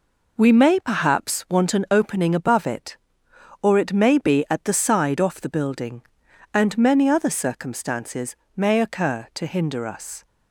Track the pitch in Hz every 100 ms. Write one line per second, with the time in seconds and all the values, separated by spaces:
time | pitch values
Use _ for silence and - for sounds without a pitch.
0 | _ _ _ - 226 226 285 381 - 180
1 | 165 139 - - - 180 185 202 196 202
2 | 214 196 170 170 202 233 - 113 - -
3 | _ _ _ _ - - 208 202 190 196
4 | 220 285 165 143 - 160 - 196 - 175
5 | 143 143 185 - 151 160 139 131 120 120
6 | _ _ _ _ - 208 214 220 240 277
7 | 277 311 311 - 131 - 135 117 - 120
8 | 117 127 123 - _ - 202 220 220 -
9 | 165 117 113 - 156 185 160 131 113 107
10 | - - _ _ _